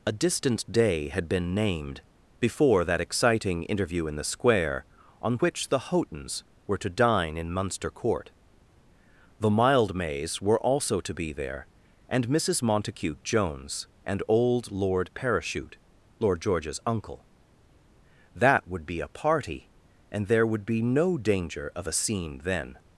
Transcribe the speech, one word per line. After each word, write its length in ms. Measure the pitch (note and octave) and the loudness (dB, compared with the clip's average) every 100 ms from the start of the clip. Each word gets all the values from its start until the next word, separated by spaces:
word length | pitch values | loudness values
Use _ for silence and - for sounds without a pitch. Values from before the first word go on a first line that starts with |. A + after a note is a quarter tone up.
A 80 | - | -4
distant 580 | G#2+ E3+ - C#3 A2+ - | 0 0 2 0 0 2
day 380 | G#2+ A2+ E2 D2 | 4 4 2 0
had 200 | F#2+ E2 | -4 0
been 240 | F#2 F2 | 0 0
named, 480 | F#2+ G#2+ E2 C#2+ C2 _ _ _ _ | 0 0 -2 -6 -10 _ _ _ _
before 440 | A#2+ - D3 G2 | -2 4 6 6
that 180 | E2+ E2 | 4 0
exciting 600 | E2+ - B2 A2+ G2+ E2+ | 0 2 2 2 0 -2
interview 440 | - G2 F2 F2 D#2 | -2 -2 0 -2 -2
in 80 | |
the 80 | D2 | -4
square, 640 | C#2 - A#2+ G#2+ D#2 C2+ - - - _ | -6 2 4 4 2 -4 -8 -20 -20 _
on 140 | A2 | -4
which 320 | A#2+ E3+ - - | 0 0 0 -2
the 220 | C3 - | -2 0
Houghtons 540 | F3 - D2+ C2 - _ _ - | -2 -2 -8 -10 -10 _ _ -4
were 100 | G2 | -4
to 120 | G2+ | -2
dine 460 | E2+ A#2+ G#2+ E2 | 2 2 4 0
in 160 | D#2+ E2+ | -4 -4
Munster 400 | F2+ F#2+ - D#2 | -4 -4 -4 -8
Court. 400 | - A#2+ E2 - _ _ _ _ _ _ _ _ _ - _ | -4 -2 -2 -6 _ _ _ _ _ _ _ _ _ -20 _
The 80 | G#2+ | 2
Mildmays 920 | G#2+ B2 C#3 G#2 F2+ E2 C#2+ D#2+ - | 4 6 6 4 0 -4 -4 -4 -2
were 180 | G2 A2 | 2 2
also 420 | - C#3 - G2+ | 2 0 0 -2
to 120 | - | -2
be 200 | F2 D#2+ | -6 -6
there, 340 | C#2+ C2+ C#2 - _ _ _ - | -4 -6 -8 -12 _ _ _ -2
and 220 | B2+ A#2 | -2 2
Missus 320 | D#3 - F3 | 0 0 0
Montacute 640 | A#2 G#2 G#2 - E2+ D2 | 2 0 -2 -6 -6 -6
Jones, 640 | - A2 F#2 C2+ C#2 - - _ | -2 0 0 -4 -10 -10 -12 _
and 180 | - G2 - | -6 -6 2
old 420 | A2 B2 B2 A2+ | 4 4 2 -2
Lord 400 | G2 G2 F#2 F2+ | -2 0 0 -2
Parachute, 640 | - B2+ G2 - D#2+ C2+ - _ _ _ _ | -4 -2 -2 -2 -8 -10 -18 _ _ _ _
Lord 200 | A2 F2 | 0 0
George's 380 | G#2+ F2 D#2 C#2 - | 0 -2 -4 -6 -4
uncle. 400 | A2+ - B1 _ _ _ _ _ _ _ _ _ _ _ | -4 -6 -16 _ _ _ _ _ _ _ _ _ _ _
That 360 | F2+ B2+ C3 - | 2 4 4 0
would 160 | F2+ | -10
be 160 | D#2 E2+ | -6 -6
a 80 | C#2+ | -6
party, 600 | - D3+ D#3+ G2 C2+ - _ _ _ _ | -4 0 0 -2 -10 -14 _ _ _ _
and 180 | G2+ G2 | -6 2
there 200 | A2+ A2+ | 4 4
would 180 | A2 | 0
be 160 | G2+ A2+ | -2 0
no 360 | A#2 C3 F3+ E3 | 2 2 2 0
danger 560 | G#2+ F#2+ E2+ - D2 | 0 0 -2 -6 -8
of 120 | - E2+ | -8 -4
a 60 | |
scene 460 | - - G2+ E2 C2+ | -4 -2 -2 -4 -6
then. 340 | E2 F2+ B1+ C#2 _ | -4 -4 -4 -14 _